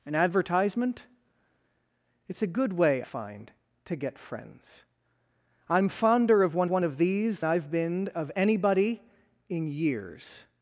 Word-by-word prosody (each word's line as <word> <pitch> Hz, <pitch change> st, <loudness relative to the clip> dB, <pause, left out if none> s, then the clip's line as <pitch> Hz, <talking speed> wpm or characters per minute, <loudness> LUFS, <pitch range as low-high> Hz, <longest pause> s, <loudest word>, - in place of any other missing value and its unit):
"An 150 Hz, -, -6 dB
advertisement?" 190 Hz, +8 st, +1 dB, 1.2 s
"It's -, -, -11 dB
a -, -, +2 dB
good 220 Hz, +2 st, -2 dB
way, 150 Hz, -8 st, +3 dB
find, 105 Hz, 0 st, -12 dB, 0.3 s
to 170 Hz, -, -5 dB
get 140 Hz, -2 st, -7 dB
friends. 60 Hz, 0 st, -15 dB, 0.8 s
I'm 180 Hz, +4 st, +3 dB
fonder 225 Hz, 0 st, +4 dB
of 180 Hz, -4 st, +1 dB
one 180 Hz, 0 st, +1 dB
one 185 Hz, -1 st, +1 dB
of 150 Hz, -5 st, -2 dB
these 195 Hz, +3 st, 0 dB
I've 160 Hz, -2 st, 0 dB
been 170 Hz, +4 st, -2 dB
of 155 Hz, -3 st, -5 dB
anybody 205 Hz, +2 st, +2 dB, 0.5 s
in 165 Hz, -4 st, -4 dB
years." 145 Hz, -, -5 dB
180 Hz, 130 wpm, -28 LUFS, 160-200 Hz, 1.2 s, fonder